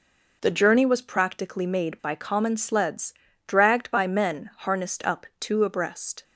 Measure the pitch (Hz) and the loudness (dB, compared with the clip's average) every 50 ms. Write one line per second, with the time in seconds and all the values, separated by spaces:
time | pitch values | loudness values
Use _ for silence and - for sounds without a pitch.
0 | _ _ _ _ _ _ _ _ - 190 170 - 202 208 220 247 269 254 247 247 | _ _ _ _ _ _ _ _ -2 -2 2 4 4 6 6 6 4 4 2 0
1 | - - - 220 185 180 - - 190 180 - 196 180 180 185 185 170 160 156 _ | -2 -4 -2 0 0 0 -2 -8 -10 -8 -4 -4 -4 -2 -2 -2 -2 -4 -6 _
2 | - 151 151 - - - 208 208 214 226 226 214 - - 226 214 190 160 - - | -8 -8 -8 -8 -6 -4 -2 0 0 0 -2 -2 -2 0 0 0 0 0 -4 -6
3 | - - _ _ _ _ _ _ _ - - 196 202 214 233 240 - - - 202 | -8 -8 _ _ _ _ _ _ _ 2 4 6 6 6 6 2 -2 -2 -2 -2
4 | 190 185 185 196 208 180 156 147 - 214 _ - - 190 190 190 185 180 - - | 0 0 0 0 0 0 -2 -6 -10 -14 _ -8 -4 -2 -2 -2 -2 -6 -8 -4
5 | - - 170 - - - _ _ - - 214 214 208 190 - 185 170 - - - | -4 -4 -4 -4 -10 -20 _ _ -6 -2 0 0 0 0 0 -4 -4 -4 -6 -10
6 | - - - - _ _ _ | -10 -10 -10 -12 _ _ _